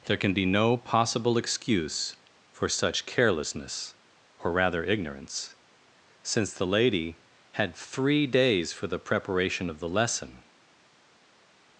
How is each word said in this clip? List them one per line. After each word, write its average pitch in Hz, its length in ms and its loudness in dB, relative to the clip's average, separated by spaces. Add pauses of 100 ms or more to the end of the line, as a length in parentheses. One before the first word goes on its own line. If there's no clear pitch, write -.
There 104 120 0
can 98 160 2
be 95 120 2
no 107 320 4
possible 117 600 2
excuse - 760 -2 (360)
for - 160 -2
such - 380 -2
carelessness, 78 920 -2 (440)
or 90 120 -2
rather 87 320 2
ignorance, 85 720 -4 (680)
since 101 300 -2
the 95 140 -2
lady 95 520 2 (340)
had 98 220 -2
three 147 500 0
days 120 480 2
for - 140 -6
the 87 120 -4
preparation 95 680 0
of 78 140 -8
the 85 80 -4
lesson. 85 540 -2 (1400)